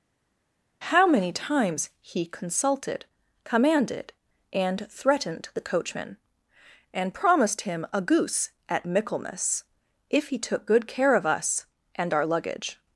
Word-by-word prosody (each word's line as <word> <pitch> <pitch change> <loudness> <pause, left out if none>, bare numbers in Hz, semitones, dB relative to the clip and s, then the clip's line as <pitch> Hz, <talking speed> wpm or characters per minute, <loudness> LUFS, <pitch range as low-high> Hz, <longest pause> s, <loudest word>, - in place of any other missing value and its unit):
How 360 +3 +7
many 205 - +4
times 190 - -1
he 175 -2 -5
consulted, 275 - -2 0.4
commanded, 265 +3 +2 0.4
and 190 +1 -1
threatened 280 +1 0
the - - -4
coachman, - - -4 0.8
and 185 -1 -3
promised 265 - +4
him 170 -5 -5
a 205 - 0
goose 325 - +2 0.2
at - - -2
Michaelmas, 200 +6 -1 0.5
if 285 0 +1
he 260 - -2
took 230 - -4
good 225 +1 +4
care 265 +1 +4
of 195 -6 +2
us 155 - +1 0.3
and 175 -2 -3
our 150 0 +2
luggage! 165 0 -3
215 Hz, 125 wpm, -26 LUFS, 180-280 Hz, 0.8 s, How